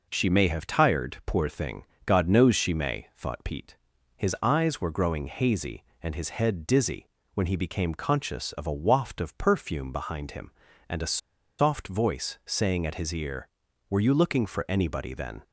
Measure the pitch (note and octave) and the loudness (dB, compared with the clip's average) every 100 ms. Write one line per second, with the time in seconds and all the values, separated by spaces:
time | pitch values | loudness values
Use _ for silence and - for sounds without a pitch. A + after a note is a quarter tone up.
0 | _ - F#2 F#2+ F#2 D#2+ - - D#3 D2+ | _ -2 2 4 4 0 -2 4 4 4
1 | B1 - - F2+ D#2 - D2 G1+ - _ | -2 -8 -4 -2 -2 -4 -8 -8 -16 _
2 | - F#2+ E2+ A2 B2+ G2 - D#2+ C#2+ G#1+ | 2 2 6 6 8 6 0 -2 -2 -6
3 | - _ C#2+ A#1 - B1+ - - _ _ | -12 _ -8 -6 -8 -8 -10 -20 _ _
4 | _ _ G2 - A#2 D3+ D#3+ C#3 F2 D#2 | _ _ -4 0 0 2 0 0 -4 0
5 | F2 D#2 C#2 - B2+ G2 C#2 G#1+ _ _ | 0 0 -6 -2 0 0 -2 -10 _ _
6 | E2 D#2 D#2+ - A2+ F#2 D#2+ C3+ A#2 A#1 | -6 -4 -6 0 0 0 2 2 2 -6
7 | _ _ _ - F2 F2+ F2 - F2 D#2+ | _ _ _ -2 0 0 -2 0 -2 -2
8 | - C#3+ - C2 - - D#2+ D2 E2+ C3 | 0 0 0 -8 -8 -6 -6 0 4 4
9 | A#2+ - E2 _ G3+ G3+ - D2+ C2 C#2 | 2 -6 -6 _ 2 2 0 -6 -4 -6
10 | - D#2 D2 - G1+ _ _ - _ E2+ | -6 -6 -6 -10 -14 _ _ -20 _ -6
11 | D#2+ - _ _ _ - D3 C#3+ - F#2+ | -4 -6 _ _ _ 0 0 0 -6 0
12 | A2+ C2+ - - - - G2+ F2+ D#2+ D2+ | 0 0 -8 -12 -8 -2 0 2 -2 -4
13 | D#2+ E2 D2 C2 - _ _ _ _ G2 | -4 -4 -4 -6 -10 _ _ _ _ 2
14 | A2 C#3+ E3+ C3+ G#2+ - - G2 E2 C#2 | 4 4 4 2 0 -4 -2 0 0 -2
15 | B1+ B1+ B1+ G#1+ - | -8 -8 -8 -10 -16